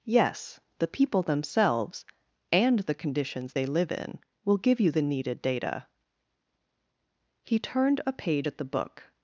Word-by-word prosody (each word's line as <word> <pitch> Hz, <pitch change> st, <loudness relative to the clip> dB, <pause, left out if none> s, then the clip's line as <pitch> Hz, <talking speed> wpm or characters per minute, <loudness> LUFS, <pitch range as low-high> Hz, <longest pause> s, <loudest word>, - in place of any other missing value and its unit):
"Yes, 240 Hz, +1 st, +1 dB, 0.2 s
the -, -, +2 dB
people 275 Hz, -9 st, +2 dB
themselves 150 Hz, -, 0 dB, 0.5 s
and 230 Hz, +7 st, +5 dB
the 170 Hz, -6 st, -2 dB
conditions 140 Hz, -3 st, -4 dB
they 135 Hz, -1 st, -1 dB
live 160 Hz, +5 st, 0 dB
in -, -, -6 dB, 0.3 s
will 205 Hz, 0 st, +4 dB
give 250 Hz, +3 st, +3 dB
you 175 Hz, -6 st, +5 dB
the 155 Hz, +1 st, +1 dB
needed 135 Hz, -4 st, -2 dB
data." 130 Hz, -2 st, -3 dB, 1.6 s
He 225 Hz, -, +1 dB
turned 270 Hz, +4 st, +1 dB
a 265 Hz, -, -1 dB
page 155 Hz, -, -1 dB
at 150 Hz, -, -3 dB
the 145 Hz, -, -5 dB
book. 130 Hz, -, -6 dB
160 Hz, 150 wpm, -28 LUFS, 140-225 Hz, 1.6 s, and